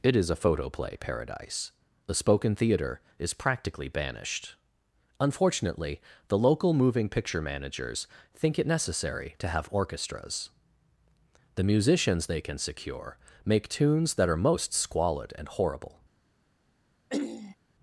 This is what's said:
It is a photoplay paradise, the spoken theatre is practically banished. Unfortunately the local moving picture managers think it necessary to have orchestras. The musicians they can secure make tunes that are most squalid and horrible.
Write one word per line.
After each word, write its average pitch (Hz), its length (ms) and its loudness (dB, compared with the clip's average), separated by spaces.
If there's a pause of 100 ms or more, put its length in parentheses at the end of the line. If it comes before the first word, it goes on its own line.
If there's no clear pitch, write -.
It 127 120 4
is 87 160 4
a 82 40 2
photoplay - 600 0
paradise, - 760 -8 (340)
the - 60 -2
spoken 104 420 4
theatre 87 460 2 (160)
is - 160 -4
practically 104 560 -4
banished. - 680 -6 (640)
Unfortunately 107 800 0 (300)
the 101 80 4
local 156 360 6
moving 127 360 4
picture 90 320 -2
managers 67 680 -6 (260)
think 156 240 -2
it 151 100 0
necessary - 720 -4
to 90 100 -4
have 80 240 -2
orchestras. - 760 -6 (1040)
The 95 100 0
musicians 104 640 4
they 80 120 -2
can - 180 -8
secure - 600 -10 (260)
make 107 240 2
tunes 151 460 2
that 90 160 4
are 80 80 4
most 147 360 2
squalid 80 640 -2
and 78 120 -10
horrible. - 500 -4 (1800)